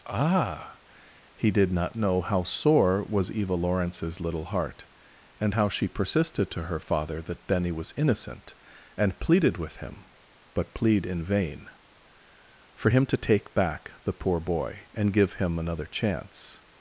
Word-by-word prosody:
Ah! 170 +4 0 0.6
he 110 - +2
did 100 -4 +4
not 90 +3 -1
know 95 -5 +2
how 90 0 0
sore 100 - +4
was 100 -4 0
Eva 100 -4 -1
Lawrence's 90 -1 -1
little 85 -2 -4
heart, - - -4 0.5
and 105 -1 0
how 105 -2 +3
she - - -1
persisted 105 - 0
to 85 - -5
her 80 -2 -4
father 75 +1 -2
that 85 +1 -9
Benny 90 -3 +1
was 80 0 -4
innocent, 145 -7 -1 0.4
and 100 -3 +1
pleaded 170 - +4
with 80 -2 -7
him, - - -12 0.5
but - - -3
plead 110 -5 +3
in 90 -2 -4
vain, 100 -4 -2 1.0
for - - +2
him 130 +2 +6
to - - +2
take 105 -3 +2
back - - -1
the - - -1
poor 90 -3 -1
boy 85 0 -4
and 105 -2 +1
give 100 -3 +4
him 85 -3 -1
another 80 -2 -4
chance. - - -4
95 Hz, 155 wpm, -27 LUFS, 85-105 Hz, 1.0 s, him